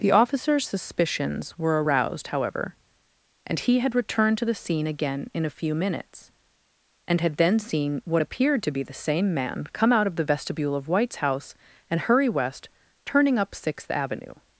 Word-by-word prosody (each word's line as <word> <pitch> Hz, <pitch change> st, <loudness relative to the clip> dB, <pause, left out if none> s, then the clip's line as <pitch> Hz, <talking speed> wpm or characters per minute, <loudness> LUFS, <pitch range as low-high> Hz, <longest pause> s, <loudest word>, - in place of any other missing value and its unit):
The 200 Hz, -2 st, +4 dB
officer's 275 Hz, +6 st, +4 dB
suspicions 170 Hz, -, -2 dB
were 160 Hz, -1 st, +2 dB
aroused, 140 Hz, -4 st, +1 dB
however, -, -, -3 dB, 0.7 s
and -, -, -2 dB
he 250 Hz, 0 st, +3 dB
had 250 Hz, -1 st, 0 dB
returned 220 Hz, -2 st, +2 dB
to 235 Hz, -, -1 dB
the 230 Hz, 0 st, +1 dB
scene 160 Hz, -5 st, -2 dB
again 145 Hz, -2 st, -3 dB
in 165 Hz, -, -1 dB
a 155 Hz, -, -2 dB
few 155 Hz, +2 st, -3 dB
minutes, 180 Hz, +2 st, -4 dB, 0.8 s
and 175 Hz, 0 st, +3 dB
had 165 Hz, -2 st, 0 dB
then 170 Hz, +8 st, +4 dB
seen 145 Hz, -, -2 dB
what 165 Hz, -1 st, +2 dB
appeared 260 Hz, -, +1 dB
to -, -, 0 dB
be 135 Hz, -1 st, -3 dB
the 135 Hz, -1 st, -11 dB
same 175 Hz, +6 st, +1 dB
man 135 Hz, 0 st, -3 dB
come 225 Hz, +3 st, +4 dB
out 210 Hz, -2 st, +4 dB
of 185 Hz, -4 st, -2 dB
the 165 Hz, -, 0 dB
vestibule 145 Hz, 0 st, -1 dB
of 140 Hz, +2 st, -6 dB
White's 215 Hz, +7 st, +1 dB
house 140 Hz, -1 st, -2 dB, 0.4 s
and 165 Hz, 0 st, 0 dB
hurry 255 Hz, +3 st, +5 dB
west, 235 Hz, -, -2 dB, 0.4 s
turning 280 Hz, -3 st, +4 dB
up 200 Hz, -1 st, -1 dB
Sixth 155 Hz, -, -6 dB
Avenue. 140 Hz, -2 st, -4 dB
170 Hz, 180 wpm, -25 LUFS, 150-225 Hz, 0.8 s, hurry